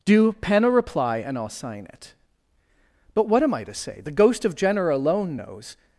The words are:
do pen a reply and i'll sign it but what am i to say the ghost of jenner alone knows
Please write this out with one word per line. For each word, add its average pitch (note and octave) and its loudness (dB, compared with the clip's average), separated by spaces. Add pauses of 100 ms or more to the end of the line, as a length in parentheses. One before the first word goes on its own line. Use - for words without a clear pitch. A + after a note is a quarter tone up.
do A3 6
pen G#3 0
a B3 4
reply D3 0
and B2+ -6
i'll A2 -8
sign G#2 -12
it - -20 (1000)
but G#3+ 0
what A3+ 2
am C#4+ 0
i A#2 -6
to G#2 -16
say - -12
the D3+ -14
ghost G#3+ 2
of F3 -2
jenner F#3+ 0
alone D#3 0
knows G2 -14 (240)